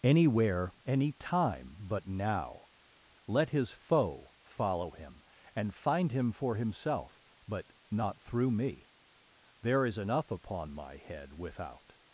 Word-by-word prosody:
Anywhere! 115 - +6
Any 135 +3 +3
time 100 - 0
but 100 -1 -4
now! 100 +1 -2 0.6
Let 155 - +3
his 135 -8 +1
foe - - +1
follow - - -2
him, - - -17 0.3
and 105 -2 -2
find 170 -3 +2
him 125 -3 +2
for 120 -1 -1
himself, 110 -2 -3 0.3
but - - -6 0.2
not 105 -1 -1
through 125 +1 +1
me! 125 +5 -2 0.7
There 130 +3 +4
is 115 -2 -1
enough 120 +10 0
upon 85 -7 -6
my 70 -2 -11
head 70 0 -12
without." 85 +1 -10
110 Hz, 130 wpm, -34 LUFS, 95-130 Hz, 0.7 s, Anywhere